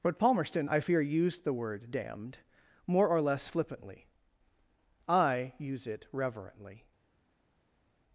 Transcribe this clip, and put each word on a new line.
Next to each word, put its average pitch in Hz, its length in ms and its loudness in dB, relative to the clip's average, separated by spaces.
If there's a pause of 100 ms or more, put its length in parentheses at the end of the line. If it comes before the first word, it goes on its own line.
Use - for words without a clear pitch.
But 175 140 0
Palmerston, 185 520 2
I 151 140 2
fear, 165 220 2
used 160 440 0
the 143 100 0
word 117 360 -6
"damned" 113 480 -8 (480)
more 180 220 4
or 165 140 4
less 139 260 0
flippantly. - 640 -6 (1000)
I 131 500 2
use 135 280 -6
it 107 260 -8
reverently. 107 760 -6 (1300)